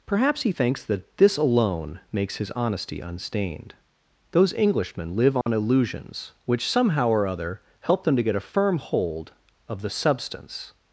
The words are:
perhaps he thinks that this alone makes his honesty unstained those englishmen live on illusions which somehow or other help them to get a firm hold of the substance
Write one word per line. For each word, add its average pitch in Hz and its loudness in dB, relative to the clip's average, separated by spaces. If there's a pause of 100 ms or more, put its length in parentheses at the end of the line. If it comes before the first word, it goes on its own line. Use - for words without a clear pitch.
perhaps 262 0
he 208 0
thinks 127 0
that - -4
this 196 6
alone 101 2 (120)
makes 101 -4
his 101 -6
honesty 107 -4
unstained 87 -6 (560)
those 185 4
englishmen 98 0
live 131 4
on 120 0
illusions 113 0 (120)
which 120 -2
somehow 160 2
or 107 2
other 87 -4 (200)
help - 2
them 143 2
to 120 2
get 107 2
a 98 0
firm 196 0
hold 85 -2 (340)
of 101 -8
the 104 -4
substance - -4 (200)